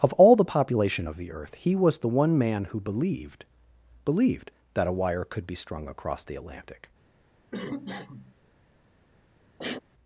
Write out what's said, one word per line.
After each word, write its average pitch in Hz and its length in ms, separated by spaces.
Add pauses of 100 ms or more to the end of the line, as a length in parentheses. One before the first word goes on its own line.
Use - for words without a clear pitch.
Of 135 120
all 214 220
the 208 100
population 107 640
of 80 120
the 87 140
earth 76 240
he 180 200
was 185 240
the - 80
one 147 300
man 110 280
who 110 140
believed 104 640 (640)
believed 196 440 (240)
that 92 140
a 90 60
wire 90 320
could 95 200
be 87 100
strung 78 340
across 71 340
the 71 140
Atlantic. - 520 (3250)